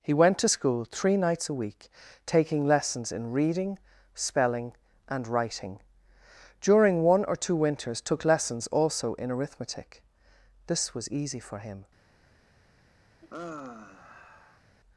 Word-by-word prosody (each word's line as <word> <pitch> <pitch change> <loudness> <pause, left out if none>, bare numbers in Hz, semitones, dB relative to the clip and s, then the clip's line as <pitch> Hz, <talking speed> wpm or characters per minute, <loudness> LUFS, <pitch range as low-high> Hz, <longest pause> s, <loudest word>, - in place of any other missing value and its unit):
He 150 - -1
went 170 +5 +6
to 225 - +4
school 120 - +2
three 195 - +1
nights 170 -3 0
a - - -3
week, 105 -5 -8 0.4
taking 155 -3 +2
lessons 140 -5 +1
in 115 0 -7
reading, 180 +8 -1 0.3
spelling, 120 -1 -1 0.3
and 130 -3 -5
writing. 110 -5 -4 0.8
During 200 -4 +6
one 185 +4 +6
or - - -1
two 180 -3 -1
winters, 145 -7 -1
took 160 0 -3
lessons 135 -8 +1
also 150 -7 0
in 125 +1 -6
arithmetic. 130 -1 -8 0.6
This 170 -1 -1
was 120 -3 -8
easy 145 -3 -5
for 105 -2 -13
him. 100 -2 -14
145 Hz, 120 wpm, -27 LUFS, 120-165 Hz, 0.8 s, went